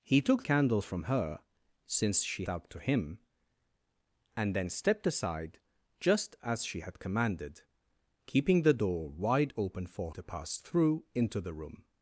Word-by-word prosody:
He 135 +1 +5
took 260 - +3
candle 140 - +3
from 90 -2 -6
her, 125 - -1 0.5
since 105 -4 +3
she - - -3
out - - -5
to - - -13
him, - - -1 1.2
and 105 -3 0
then 90 -2 -1
stepped 210 - +1
aside 80 - -2 0.4
just 205 +3 +2
as 115 -1 -2
she 90 - -5
had 90 +2 -12
commanded, 95 -7 -2 0.6
keeping 170 +6 +4
the 155 -2 +7
door 90 - -1
wide 125 - +1
open 95 -4 -3
for 85 -2 -7
to - - -12
pass - - -6
through 160 -1 +2
into 120 -4 0
the 85 -2 -8
room. 80 -1 -12
110 Hz, 155 wpm, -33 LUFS, 90-145 Hz, 1.2 s, the